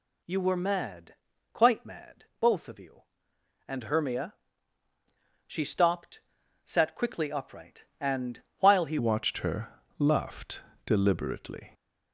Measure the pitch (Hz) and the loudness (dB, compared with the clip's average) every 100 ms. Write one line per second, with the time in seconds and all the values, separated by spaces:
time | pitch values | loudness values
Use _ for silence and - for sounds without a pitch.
0 | _ _ - 190 185 180 185 196 120 87 | _ _ -6 -2 0 0 0 -2 -4 -10
1 | 87 - _ _ _ - 240 226 - 90 | -18 -20 _ _ _ 4 4 4 -8 -16
2 | 60 - - _ 240 190 - 101 85 - | -16 -20 -20 _ 2 2 -4 -14 -18 -20
3 | _ _ _ _ _ _ - 135 107 156 | _ _ _ _ _ _ -8 -8 -2 -2
4 | 143 123 175 _ _ _ _ _ _ _ | 0 -4 -6 _ _ _ _ _ _ _
5 | - _ _ _ _ - 143 - 170 175 | -20 _ _ _ _ -6 -4 2 2 2
6 | - - _ _ _ _ - 170 160 - | -10 -20 _ _ _ _ -2 0 0 0
7 | 240 - 147 143 - - 165 - _ _ | -4 -2 -4 -4 -8 -16 -18 -20 _ _
8 | 139 131 127 117 _ _ 190 196 147 151 | -2 -2 -4 -8 _ _ 6 6 2 0
9 | 117 110 - - 85 82 113 - _ - | 2 2 -2 -2 -2 -2 -6 -14 _ 0
10 | 147 139 - - - - - _ - 104 | 2 2 -2 -14 -12 -12 -14 _ 0 4
11 | 98 90 69 58 - - - _ _ _ | 4 2 -2 -6 -8 -12 -14 _ _ _
12 | _ | _